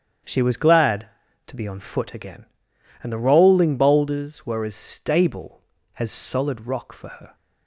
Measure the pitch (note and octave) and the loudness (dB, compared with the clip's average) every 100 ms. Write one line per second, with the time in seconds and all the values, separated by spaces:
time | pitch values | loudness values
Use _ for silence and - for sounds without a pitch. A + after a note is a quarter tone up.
0 | _ _ - C3+ B2 A#2 D3 E3 C#3 G#2 | _ _ -6 0 0 2 4 6 4 -2
1 | - _ _ _ - B2 G#2 G2 - - | -8 _ _ _ -16 -8 -8 -8 -6 -6
2 | - A2 G2 - - _ _ _ _ _ | -4 -10 -14 -16 -20 _ _ _ _ _
3 | A#2+ A2+ B2 D3+ F#3 F#3 E3 C3 C#3 D3 | -8 -2 4 6 6 6 2 4 4 4
4 | D3 C#3+ C#3+ - - A2 A2 - - - | 2 -4 -6 -12 -6 -4 -4 -6 -8 -8
5 | - D#3 F3 F#2+ D#2 - _ _ _ - | 0 2 2 -2 -14 -18 _ _ _ -6
6 | A#2 - - B2+ C#3+ A2+ A2+ B2+ - - | -4 -4 -4 -2 -2 -6 -6 -8 -8 -18
7 | - - - _ _ _ | -16 -16 -20 _ _ _